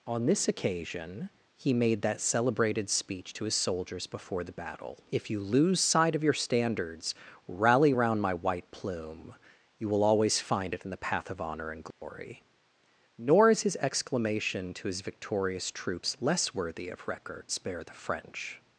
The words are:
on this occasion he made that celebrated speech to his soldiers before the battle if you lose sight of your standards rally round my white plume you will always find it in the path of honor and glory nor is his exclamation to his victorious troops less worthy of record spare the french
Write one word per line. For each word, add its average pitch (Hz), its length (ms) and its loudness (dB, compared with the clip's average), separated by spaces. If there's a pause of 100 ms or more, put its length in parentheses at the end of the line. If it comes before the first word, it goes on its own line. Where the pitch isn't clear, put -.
on 117 180 -2
this 180 220 2
occasion 90 800 -4 (260)
he 139 180 0
made 117 280 4
that 107 180 0
celebrated 113 720 0
speech - 460 -4
to - 100 -6
his 107 100 -2
soldiers 90 520 -2
before 92 400 -6
the 92 120 -12
battle 80 400 -10 (140)
if - 180 -2
you 107 120 -2
lose 143 400 4
sight 160 340 4
of 151 80 -2
your 147 80 6
standards 98 840 -2 (360)
rally 120 420 6
round 117 320 2
my 95 140 2
white 90 340 -2
plume 82 640 -10 (460)
you 110 100 -2
will 101 140 4
always 107 360 4
find 95 360 -2
it 90 100 -8
in 95 80 -8
the 90 60 -6
path - 340 -4
of 87 80 -8
honor 80 320 -6
and 80 100 -12
glory - 640 -14 (720)
nor 165 320 8
is 220 120 6
his 190 160 0
exclamation 107 960 0
to - 160 -4
his 95 100 -4
victorious 95 720 -4
troops - 480 -4
less 160 340 0
worthy 87 360 -4
of - 180 -10
record 82 420 -10
spare 85 360 -6
the - 80 -18
french - 680 -8 (180)